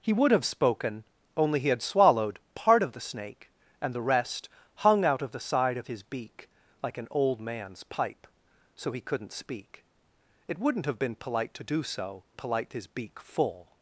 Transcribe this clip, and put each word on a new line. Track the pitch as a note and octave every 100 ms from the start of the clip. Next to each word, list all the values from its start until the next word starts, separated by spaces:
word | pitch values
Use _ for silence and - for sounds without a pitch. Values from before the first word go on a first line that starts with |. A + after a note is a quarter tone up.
He | -
would | G#3+ C#4+
have | G#3
spoken, | - - C3 A2+ A#2 G#2+ - _ _ -
only | D#3 D3
he | C3+
had | A#2+
swallowed | - G3 F#3+ A2+ G#2+ - _
part | - - A3+
of | E3
the | -
Snake, | - B2 G#2 - - _ _ _
and | C3+
the | A#2+
rest | A#2 B2+ B2 - - - _ -
hung | G#3+ G#3
out | F3 C3+
of | C3+
the | A2+
side | - C#3 B2+ B2
of | A#2
his | A2
beak, | - C3 A2 - - _ _ _
like | B2 B2+
an | A2+
old | D3 C3+ A#2
man's | A2 A#2 G2 F#2
pipe; | - - A#2+ - - _ _ _ _
so | - C#3+
he | B2
couldn't | - C#3 G2+
speak. | - - A#2 - - _ _ _ _ _ _ -
It | E3+
wouldn't | C4+ B3 C#3+
have | A2+
been | B2+
polite | A2 - A#2 A2+
to | -
do | - D3+
so | C#3+ - F#2+ G2 _
polite | - B2 A#2 -
his | A#2 -
beak | - A2 -
full. | - - B2+ F2 E2+ _